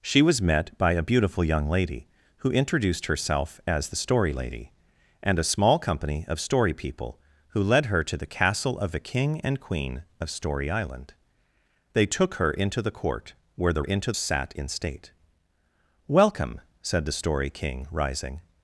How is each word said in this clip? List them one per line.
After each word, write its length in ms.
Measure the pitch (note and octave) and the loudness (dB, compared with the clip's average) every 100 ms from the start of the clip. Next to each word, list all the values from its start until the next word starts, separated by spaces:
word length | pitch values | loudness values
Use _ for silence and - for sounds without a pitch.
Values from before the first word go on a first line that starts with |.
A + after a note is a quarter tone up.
She 200 | - C#3 | 4 6
was 180 | D#3 C3 | 6 4
met 340 | F2+ D#2 D#2+ - | 4 4 0 0
by 140 | F2+ | 2
a 100 | F2 | 2
beautiful 400 | E2 B2 G2 - | 4 4 4 2
young 260 | E2 D#2 D2 | 2 2 2
lady, 380 | F2+ F2+ B1+ - _ _ _ | 0 0 -6 -14 _ _ _
who 120 | C3 | -2
introduced 560 | B2+ C#3 D#3+ A#2+ A2 | 0 0 0 0 -2
herself 560 | - D2+ - D2 C#2 - - | -2 -4 0 -2 -2 -6 -2
as 220 | D#2 - | -2 -2
the 60 | |
Story 380 | - - B2+ F2+ | -6 0 2 2
Lady, 380 | C2 B1 A1+ A1 _ _ _ _ _ | -2 -8 -10 -14 _ _ _ _ _
and 160 | G2 F2 | 0 2
a 60 | |
small 340 | D#2+ - G#2 E3 | 0 4 4 4
company 480 | - D2+ D2 D2+ E2 | 0 -2 -2 -4 -4
of 140 | E2 | -6
story 320 | - C3+ G#2 | 0 2 2
people, 460 | D2+ C2+ - A#1+ - _ _ _ | -2 -8 -8 -12 -12 _ _ _
who 120 | G#2+ | -2
led 240 | G2 C3 | 4 2
her 180 | C3 F#2 | 4 0
to 120 | D#2 E2 | 0 -6
the 80 | |
castle 540 | - - F#2 G2+ - - | -8 2 2 2 -4 -2
of 140 | G2 | -4
the 60 | D#2 | -4
King 400 | - B2 C#3+ D#3 | -4 -2 -2 -2
and 180 | C3 C#3 | -4 -6
Queen 420 | - E2+ C2+ B1+ - _ | -4 -4 -4 -8 -12 _
of 120 | D#2+ | -8
Story 400 | - D#2 C#2 C#2+ | -6 -4 -4 -2
Island. 420 | G#2 E2 B1+ C2+ _ _ _ _ _ _ _ _ | -4 -6 -10 -16 _ _ _ _ _ _ _ _
They 140 | D3+ G#2 | 2 2
took 280 | - F#3+ | 4 0
her 140 | - D#2+ | 2 0
into 320 | C#2+ G2 A#2+ | 2 0 0
the 100 | G#2 | -4
court, 440 | - E2 A1+ - - _ | -4 -4 -4 -10 -20 _
where 180 | - F2 | 0 0
the 100 | D#2 | 2
into 320 | C#2+ G2 - G#2 | 0 -2 -2 -4
sat 360 | - C#2+ C2+ - | -2 -2 -4 -8
in 100 | C#2 | -8
state. 460 | - E2 C2 - _ _ _ _ _ _ _ _ _ - | -6 -6 -8 -18 _ _ _ _ _ _ _ _ _ 0
"Welcome!" 520 | D3+ G#3 - C2+ A#1+ _ _ | 4 4 2 -6 -6 _ _
said 220 | - F2 | -2 -2
the 140 | D2+ - | 0 -4
Story 300 | E2+ C#2+ C#2 | -2 0 -2
King, 380 | - D2+ C2 C2+ | -4 -6 -6 -6
rising. 480 | D#2+ C#2+ C2 C2 C#2 _ _ | -2 -2 -2 -8 -12 _ _